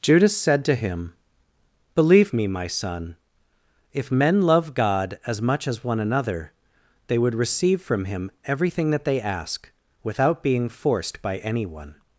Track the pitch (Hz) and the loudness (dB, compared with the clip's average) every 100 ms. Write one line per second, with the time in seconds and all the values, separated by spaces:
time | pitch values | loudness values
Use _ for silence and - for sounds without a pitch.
0 | - 165 208 - - 143 139 131 107 87 | 6 6 6 2 0 2 2 -2 -2 -6
1 | 85 _ _ _ _ _ _ _ _ - | -10 _ _ _ _ _ _ _ _ 0
2 | 160 190 202 117 101 92 90 - 98 87 | 6 6 6 0 -2 -4 -6 -6 -6 -6
3 | 82 85 _ _ _ _ _ _ _ 139 | -8 -12 _ _ _ _ _ _ _ -8
4 | 127 131 147 202 175 165 156 127 110 98 | -2 2 2 4 4 2 2 -2 0 0
5 | 95 98 - 107 120 143 - 113 123 113 | -2 -8 -8 -2 -2 -2 -4 -6 -4 -2
6 | 107 131 120 85 82 _ _ _ _ _ | 0 -2 -2 -6 -8 _ _ _ _ _
7 | - 120 123 113 120 - 180 185 - 107 | -2 0 0 0 -2 0 0 0 -2 -4
8 | 95 98 95 _ - 139 180 - 156 147 | -2 -6 -8 _ -8 -2 -2 0 0 0
9 | 147 135 104 92 80 - - _ _ _ | 0 -2 -2 -6 -8 -12 -12 _ _ _
10 | 113 107 139 165 139 123 120 - 151 104 | -8 0 0 0 0 0 -2 -2 -2 0
11 | - - 104 95 107 113 98 76 73 73 | -4 -8 -8 -6 -4 -4 -6 -10 -16 -20
12 | _ | _